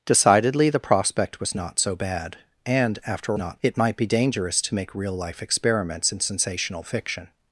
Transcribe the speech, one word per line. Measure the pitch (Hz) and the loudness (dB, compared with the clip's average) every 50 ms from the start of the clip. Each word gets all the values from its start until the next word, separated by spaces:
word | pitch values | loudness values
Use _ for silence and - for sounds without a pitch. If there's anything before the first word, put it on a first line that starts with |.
| _ | _
Decidedly | - 123 - - 120 98 107 110 127 135 147 151 151 | 4 4 6 8 8 8 8 6 2 2 4 2 4
the | 147 139 | 2 0
prospect | - - - 95 98 - - - 98 - - - | 2 2 2 4 2 0 0 0 -2 -2 -4 -8
was | 104 - - | -8 -6 -4
not | 98 87 85 - - | -6 -6 -4 -2 -2
so | - 101 92 | -2 -2 -2
bad, | 87 101 95 92 85 82 80 - - _ _ _ _ _ | -4 -4 -4 -4 -4 -6 -8 -12 -16 _ _ _ _ _
and, | 127 127 135 127 113 104 107 - | 0 0 2 2 0 -2 -4 -4
after | 110 104 - - - 107 | -6 -6 -4 -2 -4 -2
not, | 104 90 85 - _ | -2 -2 -6 -6 _
it | - 127 - | 0 0 2
might | - 113 113 104 | 2 0 0 2
be | - 120 | -2 -2
dangerous | 101 117 113 123 139 127 107 92 90 - - | 0 2 2 2 2 0 -2 -4 -2 -2 -2
to | - - 110 | -2 -2 -2
make | 101 95 - - | -4 -4 -4 -6
real | 98 98 101 92 | -6 -4 -4 -4
life | 92 90 85 85 - | -6 -6 -8 -8 -10
experiments | - - - - - 120 113 107 90 82 85 82 - - | -6 -4 -4 0 2 2 2 2 0 -4 -4 -2 -2 -2
in | - 95 | -2 -2
sensational | - - 101 92 - 104 92 87 - - 95 82 82 | -4 -4 -2 -2 -2 -2 -2 -4 -6 -6 -6 -8 -8
fiction. | - - 110 - - - 90 90 - _ _ _ _ | -4 -6 -4 -4 -6 -8 -8 -10 -16 _ _ _ _